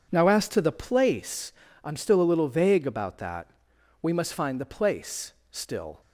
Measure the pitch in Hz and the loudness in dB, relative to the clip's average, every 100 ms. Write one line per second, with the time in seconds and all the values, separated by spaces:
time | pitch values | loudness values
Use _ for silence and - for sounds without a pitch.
0 | _ 175 175 208 - 220 156 - - 247 | _ 4 6 4 2 0 0 -2 -2 2
1 | 269 117 - - - _ - _ - 151 | 2 0 -6 -12 -12 _ -20 _ -10 -8
2 | - 190 170 170 151 139 185 196 135 113 | 2 4 4 2 2 2 4 2 0 -4
3 | 98 - 92 85 - _ _ _ _ _ | -6 -6 -10 -8 -12 _ _ _ _ _
4 | 165 170 165 - 143 131 135 - 208 120 | -2 -2 -4 -4 -4 -4 -8 -2 -2 -2
5 | - - - _ _ - - 110 80 76 | -8 -12 -12 _ _ -14 -10 -8 -10 -14
6 | _ | _